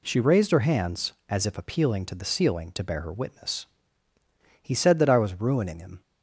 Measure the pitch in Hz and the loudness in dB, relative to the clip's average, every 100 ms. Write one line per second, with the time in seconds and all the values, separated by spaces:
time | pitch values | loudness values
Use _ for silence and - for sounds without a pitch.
0 | - 131 120 190 208 156 123 139 87 85 | -2 0 4 4 4 2 2 0 0 -4
1 | - _ _ 104 101 - - - 147 101 | -8 _ _ -2 -2 -4 -8 0 0 0
2 | 92 90 95 - 165 85 82 - 92 85 | -4 -8 -6 0 0 0 -6 -8 -6 -6
3 | 80 98 131 _ - - - _ _ _ | -6 -8 -10 _ -12 -12 -12 _ _ _
4 | _ _ _ _ _ _ - 127 180 165 | _ _ _ _ _ _ -6 2 4 4
5 | 143 123 107 92 117 135 92 82 95 95 | 6 4 2 -2 -2 -2 -4 -8 -14 -18
6 | _ _ | _ _